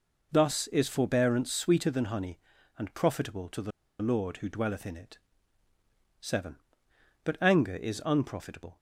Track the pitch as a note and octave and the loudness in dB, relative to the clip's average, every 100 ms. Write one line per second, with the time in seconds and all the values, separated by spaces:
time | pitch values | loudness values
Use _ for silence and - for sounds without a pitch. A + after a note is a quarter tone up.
0 | _ _ _ D#3 D3+ - - D3 C3+ - | _ _ _ 4 4 0 -2 0 0 0
1 | B2 B2+ B2 A#2+ A#2+ - - E3+ E3 C3 | 2 4 4 2 0 -2 4 4 4 0
2 | A2+ A2 F#2 E2+ _ _ _ - G#2+ - | -2 -2 -6 -10 _ _ _ -8 -8 0
3 | E3 - C3+ G2 F2 - G#2 - _ - | 0 0 -6 -6 -8 -8 -8 -10 _ -4
4 | A2 A#2 F#2 E2+ G2+ G2 A2 F#2+ - E2 | 0 0 -2 -6 -8 -2 -4 -4 -8 -12
5 | - - _ _ _ _ _ _ _ _ | -16 -20 _ _ _ _ _ _ _ _
6 | _ _ - G#2+ F2 - _ _ _ _ | _ _ -4 -4 -4 -14 _ _ _ _
7 | _ _ - D#3 F3+ F#3 G#2+ F#2 - - | _ _ -6 2 6 6 4 -2 -4 -4
8 | - D3+ - F#2 - - F2 - | 0 0 0 -6 -10 -14 -16 -16